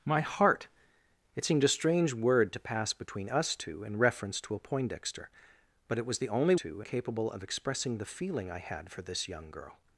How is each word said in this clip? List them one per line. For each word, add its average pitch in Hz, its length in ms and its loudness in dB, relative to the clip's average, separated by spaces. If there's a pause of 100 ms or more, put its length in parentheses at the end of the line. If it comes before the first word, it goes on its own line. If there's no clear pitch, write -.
My 156 160 4
heart! - 460 4 (680)
It - 100 -4
seemed 147 180 6
a 143 40 8
strange 160 460 4
word 117 400 4
to - 60 -10
pass 110 340 -4
between 98 360 -8
us 147 260 0
two 82 280 -10
in 104 140 -6
reference 110 440 2
to - 140 -6
a 101 40 -8
Poindexter, - 720 -4 (580)
but 117 100 -2
it 117 80 -2
was 123 140 -4
the 123 100 -2
only 143 260 4
two 92 280 0
capable 113 500 -2
of 95 120 -8
expressing 127 540 -4
the 101 80 -6
feeling 135 460 -6
I 90 80 -6
had 82 300 -8
for - 120 -10
this 90 260 -6
young 80 220 -10
girl. 71 280 -14 (200)